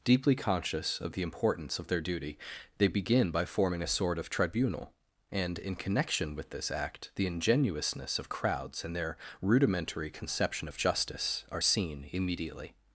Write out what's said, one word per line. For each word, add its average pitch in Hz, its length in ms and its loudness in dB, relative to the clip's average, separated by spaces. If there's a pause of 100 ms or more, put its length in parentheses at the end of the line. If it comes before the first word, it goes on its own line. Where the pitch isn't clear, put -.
Deeply 127 320 6
conscious - 640 -2
of 85 140 -4
the - 80 -2
importance 85 580 -2
of 85 80 -8
their 87 140 0
duty, 78 380 -4 (400)
they 101 100 6
begin 101 420 4
by 80 140 2
forming 90 380 2
a 82 40 -2
sort 87 320 0
of 82 120 -6
tribunal, 98 640 0 (380)
and 90 280 0
in 95 180 -4
connection 98 580 0
with 73 160 -8
this - 220 -6
act 71 440 -6
the 98 100 2
ingenuousness 90 920 0
of - 100 -8
crowds - 560 -4
and 85 120 -4
their 80 200 -2 (260)
rudimentary 92 680 4
conception - 580 -2
of 76 100 -10
justice - 760 -2
are 82 120 -2
seen 76 520 0
immediately. 82 640 -4 (180)